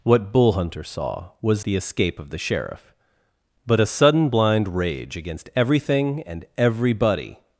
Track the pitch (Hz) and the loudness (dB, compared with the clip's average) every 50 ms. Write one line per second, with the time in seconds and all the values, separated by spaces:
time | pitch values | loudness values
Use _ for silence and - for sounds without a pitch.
0 | _ 117 120 117 101 101 113 127 123 117 92 98 87 82 - 78 76 - - - | _ 4 2 2 2 2 2 4 4 6 4 2 -2 -4 -6 -10 -12 -10 -8 -6
1 | 73 60 50 - 87 87 _ _ - 110 107 104 98 104 98 95 - - - - | -6 -6 -6 -8 -12 -16 _ _ 0 0 0 0 0 -2 -4 -2 -4 -6 -2 0
2 | 98 87 - - 76 73 78 - - - 107 78 55 50 - - _ _ _ _ | 0 0 -2 -6 -14 -12 -10 -10 -6 -4 -4 -4 -4 -6 -12 -16 _ _ _ _
3 | _ _ _ _ _ _ _ _ _ _ _ _ _ 117 117 110 110 - - - | _ _ _ _ _ _ _ _ _ _ _ _ _ 0 2 2 2 0 2 4
4 | 143 147 156 160 160 139 117 113 110 107 107 107 107 98 87 90 87 87 76 65 | 4 4 6 4 2 2 2 2 4 4 2 2 0 -2 -2 -2 -2 -2 -2 -6
5 | 60 65 - 87 78 85 80 78 - - _ 127 120 120 147 143 - - 143 139 | -10 -12 -12 -10 -10 -10 -10 -10 -14 -4 _ -2 2 2 2 0 2 0 0 0
6 | 139 139 139 156 156 - 85 82 - _ _ - 120 120 113 113 120 123 117 101 | 0 -2 -4 -6 -10 -10 -12 -12 -12 _ _ 0 0 0 2 2 0 0 2 2
7 | 120 110 98 78 64 52 52 - _ _ _ | 2 2 2 0 -4 -12 -16 -20 _ _ _